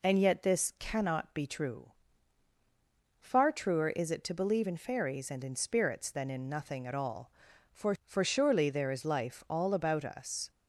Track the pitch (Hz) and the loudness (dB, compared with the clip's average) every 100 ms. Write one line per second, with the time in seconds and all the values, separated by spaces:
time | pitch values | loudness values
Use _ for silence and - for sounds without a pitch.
0 | 190 196 196 175 190 185 - _ - 220 | 4 6 6 4 2 2 0 _ -4 -2
1 | 196 160 - - 143 - 143 110 - _ | 0 -2 -4 -6 -6 -4 -4 -4 -14 _
2 | _ _ _ _ _ _ _ _ _ _ | _ _ _ _ _ _ _ _ _ _
3 | _ _ - 254 294 302 - 165 156 - | _ _ 2 4 4 2 0 2 2 0
4 | 165 160 - 175 190 226 202 170 - 254 | -2 -4 -6 -4 0 2 0 -4 -4 -2
5 | 147 135 131 131 131 127 - 233 180 - | -2 -4 -8 -8 -6 -6 0 2 0 -2
6 | - 147 135 131 131 151 - 135 123 139 | -8 -6 -4 -4 -4 -6 -6 -8 -4 -4
7 | 135 98 117 _ - - _ - 208 196 | -4 -6 -14 _ -20 -20 _ -4 -2 -2
8 | _ 196 185 - 294 214 147 143 135 135 | _ -2 0 4 4 6 4 2 -2 -2
9 | 156 147 120 - - 160 190 196 160 156 | 0 -2 -2 -8 -6 -2 0 0 0 0
10 | 139 - - - - _ | -4 -10 -10 -8 -8 _